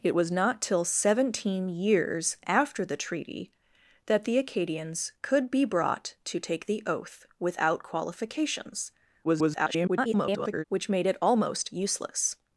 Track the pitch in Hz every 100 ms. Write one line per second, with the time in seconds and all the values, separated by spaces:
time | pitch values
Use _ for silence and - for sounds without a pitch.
0 | 180 165 165 180 202 262 - 180 170 -
1 | 208 214 269 214 208 190 185 170 202 196
2 | - 165 165 - - 202 285 - 185 147
3 | - 165 - - 185 _ _ _ _ _
4 | - 214 214 240 269 - 170 156 160 160
5 | - _ - 277 254 262 269 175 151 -
6 | - - - - - 165 - 208 - 156
7 | - - - _ 180 - 160 170 - 160
8 | 165 - 220 - 302 - - - - _
9 | _ _ 156 165 156 151 156 165 180 185
10 | 247 208 196 202 - 180 156 233 - 190
11 | 185 185 180 233 156 - - 175 190 -
12 | - - - - _